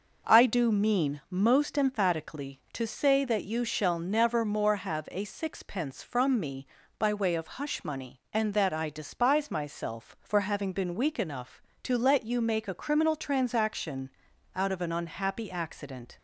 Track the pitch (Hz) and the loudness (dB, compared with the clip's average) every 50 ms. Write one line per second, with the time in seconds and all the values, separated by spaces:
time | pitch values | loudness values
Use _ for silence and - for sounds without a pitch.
0 | _ _ _ _ _ - 208 233 254 240 214 247 240 233 214 202 208 220 214 190 | _ _ _ _ _ 6 8 8 8 8 4 4 4 4 4 4 4 4 4 4
1 | 160 139 147 143 _ _ 180 185 202 233 254 285 285 - - 285 277 262 269 - | 2 2 0 -4 _ _ -2 2 4 4 4 4 2 0 0 0 0 0 2 2
2 | 196 185 170 160 - - - 147 139 135 135 _ _ _ - - 233 220 - - | 2 2 2 0 -4 -6 -8 -6 -6 -8 -8 _ _ _ -4 -4 -4 -4 -4 0
3 | - 285 269 277 277 233 208 - - - 220 240 240 - - - 208 180 170 170 | 2 4 4 4 2 0 -2 -2 -2 -2 -2 -2 -2 -2 -2 0 0 0 0 0
4 | 165 180 208 220 233 233 233 233 226 208 208 214 208 208 208 190 185 202 160 156 | -2 0 2 2 2 2 2 0 0 0 0 2 2 2 0 0 -2 -4 -4 -4
5 | 151 - - 190 208 - - - - 302 - - - - - 196 156 139 - - | -4 -6 -6 -6 -6 -6 -6 -6 -6 -6 -6 -8 -14 -8 -6 -4 -4 -4 -6 -10
6 | - - - 240 262 277 262 226 175 139 135 135 - _ - - - _ _ _ | -18 -4 0 0 2 2 2 0 0 -2 -6 -8 -10 _ -20 -20 -20 _ _ _
7 | 214 208 208 196 208 180 170 165 165 - - - 277 285 - - - 165 139 135 | 0 0 2 2 0 0 0 0 -4 -6 -8 -8 -6 -6 -6 -6 -6 -6 -6 -4
8 | 131 127 135 _ _ _ - 220 220 214 196 208 196 190 156 156 160 156 143 - | -6 -10 -14 _ _ _ -2 -2 0 0 2 2 2 2 0 -2 -4 -4 -4 -8
9 | 151 - - _ 240 262 285 302 294 - 190 156 147 143 - - 156 123 113 117 | -12 -12 -2 _ 2 4 4 2 0 -2 -4 -4 -4 -6 -6 -6 -6 -6 -6 -6
10 | - - - _ _ - - 202 196 202 208 202 208 190 180 202 185 175 175 185 | -12 -18 -20 _ _ 0 0 0 2 2 -2 -2 -2 -2 -2 -2 -2 -2 -2 0
11 | 262 302 - - 190 160 147 131 127 - - - - _ _ _ - - 254 233 | -2 -2 0 -2 -4 -4 -4 -8 -8 -10 -16 -20 -20 _ _ _ -4 -2 0 2
12 | 240 262 294 269 - 214 240 247 226 226 220 220 - - 185 - - - 302 302 | 4 2 2 2 0 -2 -2 0 0 0 0 -2 -2 -4 -8 -8 -2 0 2 4
13 | 320 320 311 - - - 285 269 254 240 - 233 214 214 - - - 165 135 135 | 4 2 0 0 -2 -2 0 0 0 0 2 0 0 0 -2 -6 -6 -6 -4 -6
14 | 135 131 _ _ _ _ _ _ _ _ _ - 190 196 190 170 180 165 170 170 | -6 -8 _ _ _ _ _ _ _ _ _ -2 0 0 0 -2 -2 -2 -2 -2
15 | 170 165 - - 196 196 190 - 226 185 180 175 165 156 - - - 131 131 127 | -4 -4 -6 -4 -4 -4 -4 -4 -8 -6 -4 -6 -6 -6 -6 -12 -10 -10 -8 -10
16 | 120 - - - | -10 -14 -16 -20